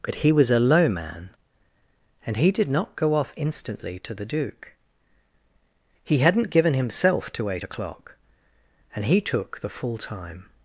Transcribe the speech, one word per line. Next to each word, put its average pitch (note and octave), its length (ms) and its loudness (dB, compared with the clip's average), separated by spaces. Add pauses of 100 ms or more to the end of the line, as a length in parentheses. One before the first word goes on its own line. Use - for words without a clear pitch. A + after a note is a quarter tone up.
But - 120 -6
he D3+ 160 2
was D3 180 6
a A#2+ 100 4
low C#3+ 300 4
man, E2+ 420 -6 (920)
and G#2+ 120 -4
he D#3+ 140 4
did G3 180 0
not D3+ 260 -2
go D#3 180 0
off D3 220 -2
instantly G2 640 -6
to - 140 -10
the G2+ 120 -8
Duke. C#3 480 -8 (1300)
He D3 160 2
hadn't F#3 300 4
given D#3+ 240 4
himself B2 600 0
to G#2 160 -4
eight F#2 160 -4
o'clock, - 540 -10 (800)
and G#2 100 -4
he F#3 160 4
took - 400 -4
the G#2 80 -6
full A#2 280 -6
time. F2+ 480 -10 (180)